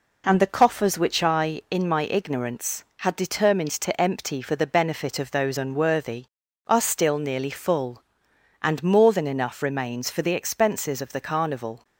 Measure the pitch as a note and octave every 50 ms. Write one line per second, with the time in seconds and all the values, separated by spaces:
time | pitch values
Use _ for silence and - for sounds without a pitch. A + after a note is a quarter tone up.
0 | _ _ _ _ - F#3+ F#3+ F#3 G3 - - - B3 A#3+ - - G#3 G3 - D#3+
1 | F3 - - - F3 E3 D#3+ D#3 D#3 D#3+ D#3 - _ _ F#3 F#3 F#3 F3 D#3+ D3+
2 | D3+ - - C3 - - C#3+ B2 B2 A#2+ A#2+ A#2+ - - - - - _ _ -
3 | - F#3+ E3+ - F#3 - - - G#3+ G#3 G3+ F#3+ D#3+ D3 - - - - - -
4 | F3 F#3 F#3+ - - - D3 C3+ B2+ - D#3 C#3 D#3 C#3 - E3+ E3 D#3+ D3+ -
5 | - C3+ - - C#3 - - C#3+ C3+ C3+ C3 C3+ C3 C3+ C3+ C#3+ D#3 D#3+ D#3+ D#3
6 | - A#2+ A#2 A#2+ C3 _ _ _ _ _ _ _ _ - A3 A#3 - - - -
7 | E3+ D3+ D3 D3 D3+ C#3 C3 C3 C3 C#3 - - - - F3 D3 C3 B2 A#2+ -
8 | _ _ _ _ _ _ _ _ _ _ _ _ - D#3 D#3 C#3 D3 F3+ G3 G#3
9 | A3 A3+ G#3+ F#3 D#3 C#3 C3+ C3+ B2+ A#2+ - - D3 C#3 C#3 C3+ B2+ A#2+ A#2+ A#2+
10 | B2 - - - D#3 E3+ F3 - - - - - A3+ G#3+ - - - D#3 C#3 B2
11 | C3+ - - C3+ - - D#3+ D#3 E3 D#3 C#3+ A#2+ A#2 A2+ A2+ A#2 _ _ _